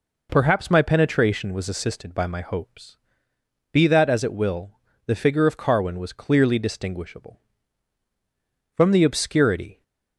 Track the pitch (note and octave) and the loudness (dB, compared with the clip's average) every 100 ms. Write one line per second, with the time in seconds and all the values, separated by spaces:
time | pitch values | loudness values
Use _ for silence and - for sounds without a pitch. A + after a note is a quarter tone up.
0 | _ _ _ C#3+ C3+ F#3+ - E3+ D3 D#3+ | _ _ _ 0 2 -2 2 2 2 2
1 | D#3 - A2 G2+ G2+ F#2 F#2+ G2 A#2 - | 2 2 0 0 -6 -8 -8 -6 -8 -8
2 | F#2 F2 F2+ F2 F2+ F#2 - - - _ | -10 -6 -6 -6 -8 -10 -10 -20 -20 _
3 | _ _ _ _ _ _ _ C#3+ D#3+ D#3+ | _ _ _ _ _ _ _ 2 4 4
4 | D3+ A#2+ - G2+ G#2 F2 G2+ _ _ _ | 4 0 -2 -2 -2 -2 -10 _ _ _
5 | - A2+ D3 D3 D#3 - - A#2 F#2 F2+ | -6 0 0 2 0 0 0 0 0 -6
6 | F2+ - - C#3+ C3 A#2+ G#2+ - F#2+ F2 | -10 -12 0 2 2 0 -4 -6 -8 -8
7 | D#2+ - - _ _ _ _ _ _ _ | -12 -16 -20 _ _ _ _ _ _ _
8 | _ _ _ _ _ _ _ - F3 G3 | _ _ _ _ _ _ _ 0 2 4
9 | D#3 - - D3+ C3+ F2+ F2 _ _ _ | 2 0 -4 0 2 0 -8 _ _ _
10 | _ | _